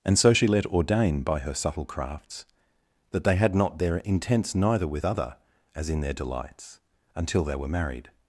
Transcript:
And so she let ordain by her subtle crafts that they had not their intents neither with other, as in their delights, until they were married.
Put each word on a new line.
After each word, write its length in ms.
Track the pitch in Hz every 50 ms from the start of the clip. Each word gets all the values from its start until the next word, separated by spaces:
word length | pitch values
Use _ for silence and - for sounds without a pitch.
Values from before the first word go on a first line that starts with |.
| _
And 140 | 98 98
so 160 | 98 - 117
she 160 | 117 - 123
let 220 | 107 104 104 95
ordain 560 | - 95 87 82 - 104 113 113 90 76 71
by 160 | 64 - 78 73
her 140 | 67 76 73
subtle 300 | - - 80 - 80 71
crafts 600 | - - 76 67 65 73 76 _ _ - - - _ _ _ _ _ _ _ _ _ _ _ _ _
that 140 | - 95 -
they 120 | 101 92
had 180 | 92 107 107 92
not 240 | 98 101 87 - 80
their 180 | 90 85 85 85
intents 560 | - 104 98 87 - - 123 113 101 - -
neither 320 | 92 98 107 117 104 90
with 200 | 76 73 73 -
other, 320 | 92 113 - 65 62 - _ _ _ _ _ _ _ _
as 140 | 76 78 82
in 120 | 80 78
their 120 | 71 69 69
delights, 680 | 67 67 64 64 64 62 - - - - - - _ _ _ _ _ _ _ _
until 280 | 87 85 - - 95 78
they 120 | 73 69
were 120 | 67 69
married. 420 | 73 80 87 82 69 64 62 - - _ _ _